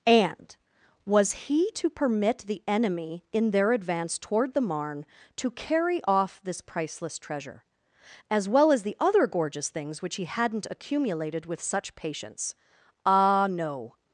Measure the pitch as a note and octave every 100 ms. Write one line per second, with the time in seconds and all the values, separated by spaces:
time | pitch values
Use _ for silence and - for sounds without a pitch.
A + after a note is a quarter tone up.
0 | - A#3 F#3 - - - _ _ _ _
1 | - G#3 G3+ - - D4 G4 - E4+ -
2 | C4+ G#3+ G#3 - - G#3 - G#3 A3+ E3+
3 | D#3+ E3+ _ A3 A3+ G3 G3+ A#3+ F3+ E3+
4 | E3+ - - G#3+ C4 C#4 A3+ D3+ D3+ D3
5 | D3+ - - - B3+ - - D#4+ F4 F4
6 | - G3 F#3+ - F#3 F3 - F3 D#3+ -
7 | E3 - - D3 C#3 A2+ _ _ _ _
8 | - - _ G#3+ G3 B3+ D#4 C4+ G3 -
9 | E4+ G#4 B3 F3+ D#3 D3 C#3+ D#3+ D3 D#3
10 | F3+ - E3 - A#3 A3 - F#3 - D4
11 | C4 E3 D#3 D#3+ E3 E3 - G3+ - -
12 | D#3+ D3 G#2+ - - - _ _ _ _
13 | - F#3+ G3 G3 G3 F3 D#3+ C#3 A#2 _
14 | _